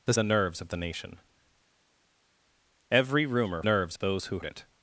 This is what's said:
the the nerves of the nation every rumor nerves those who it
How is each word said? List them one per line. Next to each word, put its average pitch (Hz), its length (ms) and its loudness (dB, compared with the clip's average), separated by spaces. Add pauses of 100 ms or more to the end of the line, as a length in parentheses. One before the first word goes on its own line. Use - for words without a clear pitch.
the 120 100 4
the 110 80 2
nerves 104 360 2
of 87 80 -12
the 90 80 -6
nation - 440 -8 (1700)
every 135 360 4
rumor 107 360 0
nerves 98 380 2
those 98 260 -2
who 95 180 -6
it - 220 -12 (180)